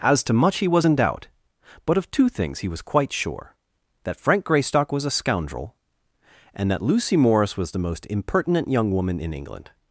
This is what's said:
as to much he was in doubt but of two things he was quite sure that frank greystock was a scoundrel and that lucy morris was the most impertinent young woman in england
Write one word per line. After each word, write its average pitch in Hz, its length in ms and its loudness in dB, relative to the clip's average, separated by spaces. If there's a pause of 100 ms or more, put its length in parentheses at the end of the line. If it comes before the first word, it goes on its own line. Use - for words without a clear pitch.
as 135 220 2
to 127 100 0
much 143 240 2
he 196 100 -2
was 170 200 4
in 160 100 4
doubt 110 320 0 (580)
but 170 120 0
of 190 120 -2
two 254 200 2
things - 320 -4
he 98 80 -4
was 82 120 -6
quite 143 320 -2
sure - 440 -8 (480)
that 90 160 -6
frank 180 240 2
greystock 147 480 0
was 143 120 -4
a 139 60 -2
scoundrel 80 640 -4 (800)
and 98 160 0
that 90 120 0
lucy 190 340 2
morris 110 400 4
was 90 160 -4
the 90 120 -4
most 85 220 -6
impertinent 165 640 -2
young 110 240 0
woman 92 260 -2
in 80 160 -6
england 64 380 -12 (200)